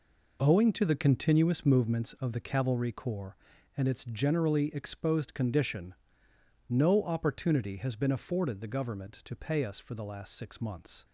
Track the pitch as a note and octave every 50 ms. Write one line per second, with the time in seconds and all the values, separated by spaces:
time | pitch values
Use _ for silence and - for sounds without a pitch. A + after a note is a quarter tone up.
0 | _ _ _ _ _ _ _ _ C3+ C#3+ E3 G3+ A#3 A#3 F#3 - G#3+ D#3+ D3+ -
1 | - C#3+ C3 - - - D#3 D#3 D#3+ E3+ F3 - - C#3+ C3+ B2+ A#2+ A2 A#2 A#2
2 | A2+ - - _ C3+ B2 A2 A#2 _ - - C3+ C3 C3 B2+ A#2+ A#2+ A#2+ - -
3 | - B2 A2 G2 G2 F#2+ - _ _ _ - _ _ _ _ - C3 C3 B2+ -
4 | - A#2+ A2+ G2+ C3+ C#3+ D#3+ E3+ E3 D#3 D3+ D3+ C#3+ D3+ - C#3+ - - - _
5 | - D#3+ D#3+ D#3+ D3 - _ - B2+ B2 A#2+ D3+ C3+ - - G2+ E2+ F2+ F#2+ _
6 | _ _ _ _ _ _ _ _ _ _ _ _ _ - A#2+ B2+ D3 E3+ G3 G#3+
7 | D#3+ E3 E3 - - D3+ - - - E3+ D#3 C3+ G2 G2+ G2 G2 A#2+ C3 A2+ -
8 | C#3 C3+ C3+ B2+ - - F3+ F#3 F#3 C#3+ G#2+ F#2+ A2+ G#2+ A#2+ C3+ C3 A#2 G#2+ G2
9 | F#2+ G2+ - - _ - B2 - - - D#3+ D3+ C3 G#2 G2 - - - A#2+ G#2+
10 | G#2+ G2+ G2+ G2+ G2 - - - A#2 - - - A#2 A2 F#2+ E2 - - - -
11 | - _